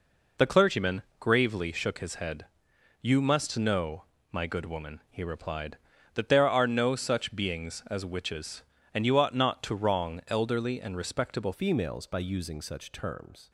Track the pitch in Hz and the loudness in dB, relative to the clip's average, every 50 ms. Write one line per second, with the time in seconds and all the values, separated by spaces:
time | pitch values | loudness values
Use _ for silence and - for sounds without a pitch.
0 | _ _ _ _ _ _ _ - 131 - - 185 196 190 - 110 95 92 92 98 | _ _ _ _ _ _ _ 2 2 8 8 6 8 8 4 2 0 0 0 -2
1 | - _ _ _ - 117 113 123 127 113 107 95 85 85 82 - - 107 - - | -6 _ _ _ 2 4 6 6 4 2 0 -2 -4 -4 -4 -2 -4 -4 -4 -4
2 | 95 87 - - 87 82 78 73 69 _ _ _ _ _ _ _ _ _ _ _ | -8 -8 -8 -6 -6 -6 -6 -8 -12 _ _ _ _ _ _ _ _ _ _ _
3 | - 117 131 139 139 135 147 151 - - - 117 110 107 104 92 85 78 76 82 | 0 2 4 4 6 4 2 2 2 -4 -2 0 2 2 2 2 0 -2 -6 -10
4 | - _ _ _ _ _ - 87 85 82 90 90 80 90 82 80 78 76 76 78 | -14 _ _ _ _ _ -4 -4 -4 -2 -4 -6 -4 -6 -8 -8 -8 -10 -14 -16
5 | _ _ _ - 90 85 80 - - 90 78 78 76 78 - - _ _ _ _ | _ _ _ -8 -6 -6 -6 -6 -6 -6 -6 -6 -6 -8 -12 -14 _ _ _ _
6 | _ _ _ - 107 _ 139 139 139 135 110 127 123 120 117 120 120 123 135 123 | _ _ _ -8 2 _ 6 6 6 6 4 4 2 4 2 2 2 2 0 -2
7 | - - 123 117 - - - 101 101 92 85 82 82 82 - - - - 104 98 | 0 0 0 0 0 -6 -4 -4 -2 -2 -2 -4 -6 -8 -10 -12 -8 -6 -6 -6
8 | 95 90 90 90 - - - 78 78 - - - - _ _ _ _ _ - 110 | -4 -4 -6 -6 -6 -6 -8 -8 -10 -10 -14 -14 -18 _ _ _ _ _ -4 0
9 | 110 120 131 143 143 - - 127 131 123 - _ - - 110 98 107 104 98 90 | 2 4 4 4 4 2 2 2 2 2 0 _ -6 -6 -4 0 2 2 2 2
10 | 87 82 82 87 - - 113 110 113 117 120 117 117 123 127 123 - 107 92 90 | 0 -4 -6 -10 -6 -2 0 0 0 0 0 -2 -2 -4 -6 -6 -6 -6 -6 -6
11 | 87 - - - 127 - - 123 104 98 92 - 190 202 180 123 87 71 58 60 | -6 -4 -2 -4 -4 -2 -4 -4 -4 -4 -4 -2 0 0 2 2 0 -2 -4 -8
12 | - - - 92 92 92 98 92 85 82 78 76 76 - 78 73 - - - - | -10 -6 -6 -6 -4 -2 -4 -4 -4 -6 -8 -10 -8 -10 -12 -12 -12 -14 -12 -8
13 | - 92 60 50 - - - - - _ | -8 -8 -8 -8 -14 -18 -20 -20 -20 _